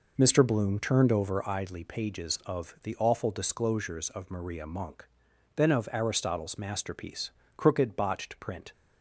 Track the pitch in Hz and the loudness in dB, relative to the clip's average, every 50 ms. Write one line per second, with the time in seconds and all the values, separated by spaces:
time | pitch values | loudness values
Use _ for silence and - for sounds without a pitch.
0 | _ _ _ - 135 123 - - 131 113 110 107 104 98 98 104 - - 131 131 | _ _ _ 4 4 6 8 6 6 6 6 2 2 2 0 -2 0 2 6 6
1 | 131 120 113 104 98 98 95 98 - 104 98 95 98 92 92 85 82 - - 120 | 6 6 6 2 2 0 -2 -4 -2 -2 -4 -4 -4 -6 -8 -10 -12 -10 -6 -6
2 | 110 107 92 - 82 80 - - - - 92 87 82 - - _ - 107 117 - | -6 -4 -6 -8 -6 -6 -6 -6 -6 -8 -6 -6 -8 -10 -16 _ -10 -10 -4 0
3 | 110 117 120 - - 110 98 - 117 - - - 117 113 113 107 - - 85 80 | 2 2 2 2 0 -4 -2 -2 -4 -4 -2 -2 0 0 0 -2 -2 -6 -8 -8
4 | 78 - - 101 92 - 95 87 87 90 85 80 76 78 82 95 92 78 - - | -8 -8 -10 -10 -10 -8 -10 -8 -6 -8 -8 -8 -8 -8 -6 -8 -8 -8 -10 -18
5 | - _ _ _ _ _ _ _ _ _ _ - 147 160 151 123 107 - - 113 | -20 _ _ _ _ _ _ _ _ _ _ 2 4 4 4 2 0 -2 -2 0
6 | 113 113 104 - - 92 85 85 80 85 - - 101 98 104 - - - - - | 0 0 0 -2 -2 -2 -2 -2 -4 -8 -8 -8 -8 -6 -6 -6 -6 -8 -10 -10
7 | - 87 - - - - _ _ _ _ _ - - 156 143 - 135 113 - - | -12 -12 -10 -10 -12 -12 _ _ _ _ _ 4 4 4 6 6 0 0 0 -2
8 | 101 98 95 - - - - _ - - - - - - - _ _ _ _ _ | -2 -2 -2 -4 -6 -14 -14 _ -10 -10 -10 -10 -12 -18 -20 _ _ _ _ _